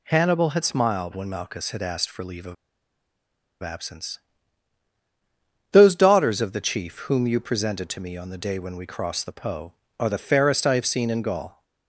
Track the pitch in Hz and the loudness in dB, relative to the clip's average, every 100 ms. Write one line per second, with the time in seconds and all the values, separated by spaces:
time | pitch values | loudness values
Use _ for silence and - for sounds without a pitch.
0 | - 160 175 170 165 160 - 135 117 98 | 2 2 2 2 0 0 -4 0 0 0
1 | 87 92 98 92 90 - - 110 92 85 | -6 -6 -6 -8 -8 -10 -10 -6 -6 -6
2 | - - 92 87 90 87 _ _ _ _ | -8 -8 -10 -10 -12 -16 _ _ _ _
3 | _ _ _ _ _ _ 85 82 - 82 | _ _ _ _ _ _ -10 -10 -12 -12
4 | - - _ _ _ _ _ _ _ _ | -14 -14 _ _ _ _ _ _ _ _
5 | _ _ _ _ _ _ _ 196 202 175 | _ _ _ _ _ _ _ 10 10 8
6 | 190 202 139 101 104 104 - 107 85 - | 6 8 4 0 -2 -2 -4 -4 -6 -12
7 | - 131 123 117 - 113 107 98 90 - | -2 0 0 -2 -2 -2 -2 -4 -8 -8
8 | 92 90 90 92 101 95 92 90 90 - | -8 -10 -10 -8 -4 -4 -6 -10 -10 -6
9 | 90 - - - 113 80 82 _ _ - | -6 -4 -10 -8 -8 -6 -10 _ _ -4
10 | 113 98 - 139 143 135 147 127 - 127 | -2 -2 2 2 4 2 0 0 0 -2
11 | 117 113 110 85 82 _ _ _ | -2 -2 -2 -6 -8 _ _ _